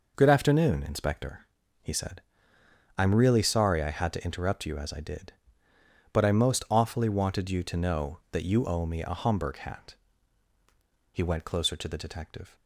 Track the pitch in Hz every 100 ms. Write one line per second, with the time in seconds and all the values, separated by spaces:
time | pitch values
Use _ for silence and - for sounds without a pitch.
0 | _ - 139 139 - 147 165 71 76 73
1 | 73 71 67 - _ _ _ _ - -
2 | - 92 _ _ _ _ _ _ _ -
3 | 95 107 127 120 98 113 104 82 76 -
4 | 85 - 87 85 90 101 85 73 73 76
5 | 76 78 - _ _ _ _ _ _ _
6 | _ 110 104 104 123 127 - 110 113 -
7 | 113 98 95 98 92 92 87 85 87 80
8 | 71 76 _ 85 85 107 131 85 82 82
9 | 85 87 120 101 73 - - - - -
10 | _ _ _ _ _ _ _ _ _ _
11 | _ - 85 80 - 87 80 78 82 78
12 | 80 85 78 - 92 _